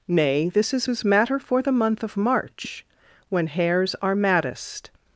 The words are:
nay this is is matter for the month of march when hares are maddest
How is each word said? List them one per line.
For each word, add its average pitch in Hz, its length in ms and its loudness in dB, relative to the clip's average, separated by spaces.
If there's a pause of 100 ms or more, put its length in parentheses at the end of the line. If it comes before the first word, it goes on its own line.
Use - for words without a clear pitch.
nay 156 420 2
this 208 240 0
is 254 160 -2
is 240 180 -4
matter 220 340 2
for 254 220 0
the 269 120 0
month 220 300 0
of 214 140 -8
march - 720 -4 (420)
when 170 200 0
hares 175 480 0
are 196 180 -2
maddest 180 720 -2 (280)